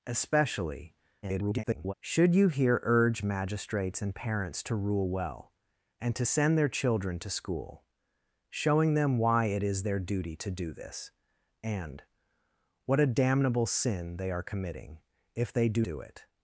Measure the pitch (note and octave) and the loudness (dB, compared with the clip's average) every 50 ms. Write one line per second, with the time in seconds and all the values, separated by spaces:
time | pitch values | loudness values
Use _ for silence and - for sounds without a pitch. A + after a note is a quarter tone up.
0 | _ - A#2+ - - - - D3+ D3+ - - - F#2 D#2 C#2 C#2 D2 D#2+ _ _ | _ -6 -6 -6 -4 0 2 2 2 2 -2 -4 -4 -4 -4 -8 -12 -16 _ _
1 | _ _ _ _ - F#2+ F#2+ F#2 G2+ G2+ G#2 A2 G#2 - - C#2+ D2+ F#2+ G2 _ | _ _ _ _ -4 -4 -2 0 0 0 0 -2 -2 -2 -4 -4 -4 -8 -8 _
2 | - - - D#3+ E3+ F3+ E3+ F#3+ G3+ F#3 C#3+ C3+ C3+ B2 B2 - - A2+ A#2+ A#2 | -10 -2 2 4 4 6 6 6 4 4 4 2 2 2 2 2 2 4 4 4
3 | A#2 A#2+ A2+ - G#2+ G2+ G2+ F#2+ F#2+ G2 G#2 G2+ - - - G#2 F#2+ F#2+ - - | 4 4 2 0 -2 -2 -2 -2 -2 -4 -4 -6 -6 -4 -2 -2 -2 -2 -4 -4
4 | G#2 G2+ F#2 - - A#2 A2 G#2 F#2+ E2+ - - - - A#2+ G#2+ G2 G#2 G#2 G2+ | -4 -4 -4 -4 -4 -2 -2 -2 -2 -4 -6 -8 -4 -4 -2 -2 0 0 0 0
5 | F#2+ F#2 F2+ F#2 F2+ D#2 B1+ - - _ _ _ _ _ _ _ _ _ _ _ | 0 0 0 -2 -4 -4 -6 -10 -16 _ _ _ _ _ _ _ _ _ _ _
6 | A#2+ B2 A2+ - B2 - - D#3 D3 D3+ D#3+ D#3 D3+ C3+ - - - B2+ A2+ G#2 | -4 -2 0 0 -2 0 2 2 4 4 4 4 2 2 0 0 0 2 2 2
7 | F#2+ F#2+ F2 E2+ - G2 - - - - F2+ D2+ A1+ G1+ - - _ _ _ _ | 0 -2 -4 -4 -6 -6 -8 -6 -4 -4 -4 -4 -4 -10 -14 -18 _ _ _ _
8 | _ _ _ _ _ _ _ _ _ _ - - - D#3 D3 D#3 D#3+ D#3+ D3+ D3+ | _ _ _ _ _ _ _ _ _ _ -10 -2 0 2 4 4 4 4 4 4
9 | D3 C#3 B2+ A#2 A2+ A2+ A#2 A#2 A2+ G#2+ G2 G2+ G2+ G2+ G2 G2 F#2+ G#2+ G2 G2 | 2 2 2 2 4 4 4 4 2 2 0 0 0 0 0 0 0 0 0 -2
10 | F#2 F2+ G#2 F#2+ F2 E2 D#2 - - G2+ F2+ F2+ F2 E2 C#2 - - - - - | 0 0 -2 -2 -2 -4 -6 -6 -6 -6 -4 -4 -6 -6 -6 -10 -12 -12 -12 -12
11 | - - _ _ _ _ _ _ _ _ _ _ - A2+ G#2+ G2 E2+ D2+ C2+ - | -14 -16 _ _ _ _ _ _ _ _ _ _ -6 -4 -4 -4 -4 -8 -10 -12
12 | - _ _ _ _ _ _ _ _ _ _ _ _ _ _ _ _ - C3+ C#3 | -16 _ _ _ _ _ _ _ _ _ _ _ _ _ _ _ _ 0 2 4
13 | D3 C3 A#2 C#3 C3 C3 C3+ C#3 C#3 C3 A#2 A#2+ A#2 A2 - - - B2+ G#2 F2+ | 4 4 4 4 4 4 4 4 4 4 2 2 0 0 0 -2 0 0 0 -2
14 | E2+ E2+ F2 F2 F#2+ F#2+ F2+ F2+ F2+ - - G2 F#2 F2 E2 - A1 - D#2+ - | -4 -6 -6 -4 -2 -2 -2 -2 -4 -4 -4 -4 -4 -4 -6 -8 -10 -14 -16 -18
15 | _ _ _ _ _ _ _ A#2+ A#2+ - - B2 A#2 A#2 G2+ A#2 A2+ F#2+ D#2 C2 | _ _ _ _ _ _ _ -4 -4 -2 0 2 2 2 2 2 0 0 -2 -8
16 | - - _ - - _ _ _ | -10 -12 _ -20 -20 _ _ _